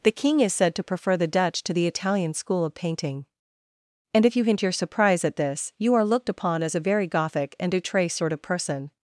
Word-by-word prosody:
The 220 - +6
King 285 +6 +1
is 235 -7 +4
said 175 -1 +3
to 195 - -3
prefer 185 0 -1
the 175 -2 0
Dutch 180 +1 +1
to 180 - -3
the 175 0 +1
Italian 180 -1 -1
school 175 +3 -1
of 155 - -6
painting; 160 -6 -6 0.9
and 220 +1 +7
if 240 - +4
you 245 - +3
hint 220 -3 +1
your 190 - +2
surprise 180 0 +2
at 160 - -1
this, 145 -1 -3
you 230 +3 +2
are 230 -2 +5
looked 235 +4 0
upon 175 -5 -2
as 160 - -2
a 175 0 -2
very 205 0 +2
Gothic 155 -4 -2
and 180 -2 -2
outre 185 -1 0
sort 160 -1 -1
of 150 - -7
person. 145 -6 -4
180 Hz, 230 wpm, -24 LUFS, 160-205 Hz, 0.9 s, and